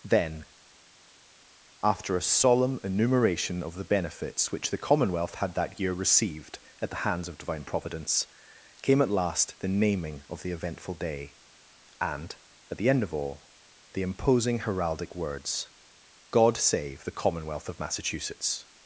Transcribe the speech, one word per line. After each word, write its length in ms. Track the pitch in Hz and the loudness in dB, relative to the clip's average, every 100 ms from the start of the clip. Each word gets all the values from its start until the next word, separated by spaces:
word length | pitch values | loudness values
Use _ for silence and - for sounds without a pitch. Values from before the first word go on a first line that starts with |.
Then, 420 | 101 107 80 78 - - - - - - - - - - - - - - | 4 2 4 -6 -12 -20 -20 -20 -20 -20 -20 -20 -20 -20 -20 -20 -20 -2
after 340 | 107 101 - 90 | 0 0 0 -2
a 60 | |
solemn 580 | - - 131 123 127 131 | 2 4 6 6 4 0
enumeration 760 | 98 95 120 127 113 87 - 90 | -2 2 4 6 4 2 -2 -4
of 120 | 82 | -4
the 100 | 87 | -8
benefits 680 | 95 101 82 - 73 - - | 0 0 0 -6 -6 -4 -4
which 180 | 80 - | -4 -4
the 80 | 98 | -6
Commonwealth 580 | - 151 113 85 87 - | 2 4 4 0 -2 -4
had 180 | 95 | -4
that 260 | 87 82 - | -2 -4 -2
year 140 | 95 | -2
received 640 | 90 92 - 104 78 - - - - | 0 2 2 2 -4 -14 -18 -20 -8
at 100 | 107 | -6
the 80 | - | -2
hands 300 | 110 90 85 | -2 -2 -4
of 100 | 78 | -8
Divine 260 | - 80 | -6 -6
Providence, 640 | 73 82 - 80 73 - - - - - - - | -4 -6 -4 -8 -4 -4 -4 -12 -20 -20 -20 -4
came 200 | - 135 | 2 4
at 80 | 113 | 4
last 480 | 101 87 80 - - | 2 0 -2 -4 -4
the 80 | 95 | -2
naming 560 | 98 107 98 80 73 - | 2 2 0 -4 -8 -10
of 140 | 85 | -8
the 100 | 90 | -6
eventful 440 | 85 87 82 - 85 | -4 -6 -6 -10 -6
day, 400 | 85 73 71 - - - - - - - | -6 -6 -10 -16 -20 -20 -20 -20 -20 -6
and, 340 | 87 71 80 - - - - | -6 -4 -8 -14 -18 -20 -12
at 100 | - | 0
the 120 | 113 | 4
end 140 | 135 | 4
of 100 | 98 | 2
all, 360 | 76 71 71 - - - - - | -2 -4 -6 -16 -20 -20 -20 -8
the 80 | 95 | -2
imposing 580 | 92 92 - 127 117 120 | -2 0 4 4 4 0
heraldic 540 | 107 92 85 80 87 | -2 0 0 -2 -6
words, 560 | 87 80 71 - - - - - - - - - | -4 -4 -4 -6 -8 -8 -16 -20 -20 -20 -20 2
"God 260 | 117 113 113 | 6 6 6
save 460 | - 90 71 67 | 2 2 -2 -8
the 80 | - | -10
Commonwealth 560 | - 101 82 78 73 - | -2 -2 0 -6 -6 -6
of 100 | 87 | -8
Massachusetts." 880 | 76 - - 80 - - - - - - | -6 -4 -6 -6 -8 -6 -6 -6 -10 -20